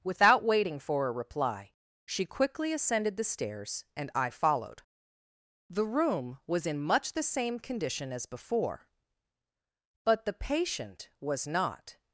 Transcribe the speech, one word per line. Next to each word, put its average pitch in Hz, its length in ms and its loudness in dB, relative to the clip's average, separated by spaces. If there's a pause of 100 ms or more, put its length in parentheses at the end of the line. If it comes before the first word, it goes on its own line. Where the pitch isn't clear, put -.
Without 202 400 6
waiting 208 360 2
for 139 280 0
a 123 40 0
reply 120 600 -4 (400)
she 190 140 -2
quickly 311 480 -2
ascended 214 420 -2
the 220 80 -4
stairs 104 640 -6 (100)
and 147 180 -6
I 127 180 0
followed. 143 500 0 (880)
The 202 160 0
room 214 600 0
was 170 220 0
in 147 140 0
much 185 320 2
the 311 100 -2
same 240 340 -2
condition 160 540 -4
as 123 140 -6
before. 127 640 -4 (1120)
But 220 220 4
the 202 80 -2
patient 277 760 -4 (100)
was 143 260 -2
not. 156 540 -4 (140)